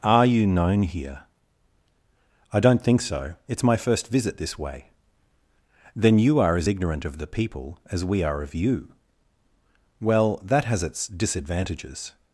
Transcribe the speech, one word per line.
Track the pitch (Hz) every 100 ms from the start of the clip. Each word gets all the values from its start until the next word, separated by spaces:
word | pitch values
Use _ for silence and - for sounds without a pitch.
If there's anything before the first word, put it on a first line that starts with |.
"Are | 107 117
you | 123 117 104
known | 90 87 101
here?" | 95 90 67 69 _ _ _ _ _ _ _ _ _ _ _ _ _
"I | -
don't | 127 120
think | - 120
so; | - 71 69 - -
it's | 120
my | 123 113
first | - 113 -
visit | 127 110 -
this | 80 -
way." | 71 67 - _ _ _ _ _ _ _ _ _ -
"Then | 117 110 110
you | 120 151
are | 90
as | 87 87
ignorant | 98 90 76 80
of | 73
the | 76
people | - 113 - 65 80 -
as | 90
we | 90 101
are | 80 73
of | 73
you. | 80 107 127 - _ _ _ _ _ _ _ _ _ _ _
Well, | 110 110 110 101
that | 95 139
has | 113 107
its | 82 - -
disadvantages." | 87 107 92 73 87 92 85 - 73 - _ _